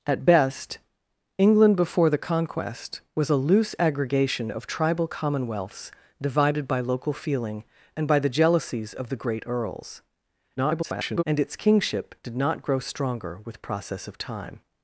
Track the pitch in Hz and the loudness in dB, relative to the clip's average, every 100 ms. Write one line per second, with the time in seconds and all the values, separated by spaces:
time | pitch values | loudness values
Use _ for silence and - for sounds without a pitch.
0 | - 131 131 170 135 - - - _ _ | 0 2 6 6 4 -2 -14 -16 _ _
1 | _ _ _ - 196 214 214 185 170 - | _ _ _ 4 6 8 6 6 2 4
2 | 160 143 - 165 165 - 98 117 - - | 4 2 0 0 0 -4 -6 -10 -14 -16
3 | _ - 147 143 139 202 214 - 170 143 | _ -4 2 2 4 4 2 0 0 0
4 | 131 135 135 - 113 113 - - 160 170 | 0 2 2 0 -4 -6 -8 -2 0 0
5 | 165 - 151 139 120 107 95 - - - | -2 -2 -2 -2 -2 -4 -6 -10 -18 -20
6 | _ _ 139 131 143 147 135 127 123 127 | _ _ -2 2 2 0 -2 -2 0 -2
7 | 147 139 - 135 113 107 - _ _ - | -2 -6 -4 -2 -2 -6 -12 _ _ -6
8 | 147 147 135 123 160 170 - 117 107 - | 0 2 2 4 4 4 0 -6 -6 -10
9 | 120 120 123 113 - 123 107 - - - | -8 -4 -4 -4 -4 -4 -4 -6 -14 -20
10 | _ _ _ _ _ - 139 160 - 104 | _ _ _ _ _ -4 -2 -2 -4 -6
11 | - 113 160 151 143 - 214 214 - 101 | -4 -2 0 0 -2 0 4 4 2 -4
12 | - - 135 120 143 165 143 135 - - | -6 -12 -8 -2 -2 -2 -2 -2 -2 -4
13 | 131 120 87 87 110 - - 101 - 95 | -4 -4 -6 -10 -12 -12 -8 -8 -6 -8
14 | - - - 110 - - _ _ | -8 -12 -10 -8 -8 -12 _ _